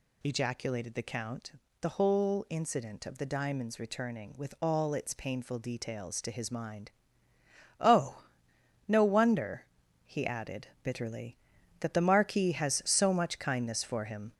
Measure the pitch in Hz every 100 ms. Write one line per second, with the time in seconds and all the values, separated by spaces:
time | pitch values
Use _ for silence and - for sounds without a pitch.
0 | _ _ 147 135 123 127 143 123 117 113
1 | - 127 110 123 - - _ _ 165 -
2 | 196 196 202 202 - 160 160 139 113 104
3 | - 135 139 139 143 139 117 - 113 -
4 | 123 117 104 127 143 - 165 160 156 143
5 | - - 139 127 123 123 120 120 - 107
6 | 90 - - 120 110 120 113 107 101 _
7 | _ _ _ _ _ - - _ 220 226
8 | 131 - - _ _ _ _ _ - 214
9 | 208 202 233 196 101 - _ _ _ _
10 | _ 151 135 120 107 101 - _ - 123
11 | 113 113 117 - _ _ _ _ 160 170
12 | 175 196 202 208 185 143 147 - - -
13 | 196 185 170 - - 127 120 113 - 117
14 | 104 107 104